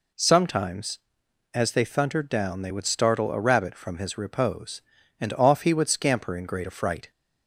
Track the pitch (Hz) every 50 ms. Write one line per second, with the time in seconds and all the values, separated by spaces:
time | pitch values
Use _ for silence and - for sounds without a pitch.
0 | _ _ _ - - - 165 175 185 165 - 101 98 92 90 98 98 - - -
1 | _ _ _ _ _ _ _ _ _ _ - 123 117 - - 131 117 - - -
2 | 143 139 - 160 143 139 - 110 98 92 90 95 95 92 95 101 - - - -
3 | 120 113 113 110 110 104 - 107 101 127 127 113 95 87 - - - 98 87 82
4 | 98 90 - - 104 95 - - 131 107 82 - 117 - - - _ _ _ _
5 | _ _ _ _ - 104 - - 123 135 147 - - 170 165 156 156 - - -
6 | - 143 127 113 - - 90 87 90 90 98 92 90 95 - - - 98 85 -
7 | - _ _ _ _ _ _ _ _